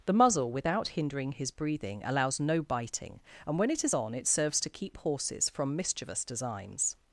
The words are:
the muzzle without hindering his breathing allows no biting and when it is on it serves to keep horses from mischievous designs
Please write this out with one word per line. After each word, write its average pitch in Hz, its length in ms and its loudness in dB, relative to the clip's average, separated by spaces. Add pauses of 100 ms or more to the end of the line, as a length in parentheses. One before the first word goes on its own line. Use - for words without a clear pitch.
the 190 80 2
muzzle 196 380 6
without 165 380 0
hindering 139 440 -2
his 135 180 -6
breathing 147 520 -4
allows 131 360 2
no 156 220 2
biting 120 580 -4 (260)
and 156 140 0
when 220 100 4
it 311 140 0
is 285 100 2
on 117 240 0
it 127 120 -2
serves 151 340 2
to - 80 -4
keep - 280 -8
horses - 520 0
from 139 260 -2
mischievous - 480 -4
designs 107 720 -4 (180)